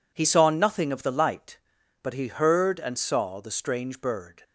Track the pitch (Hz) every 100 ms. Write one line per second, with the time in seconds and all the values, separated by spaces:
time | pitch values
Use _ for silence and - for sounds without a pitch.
0 | _ - 160 170 156 156 208 202 151 131
1 | 135 131 151 92 - - _ _ _ _
2 | 131 127 123 - 156 170 190 180 135 123
3 | - 135 98 98 107 - - 123 127 127
4 | 131 107 87 - _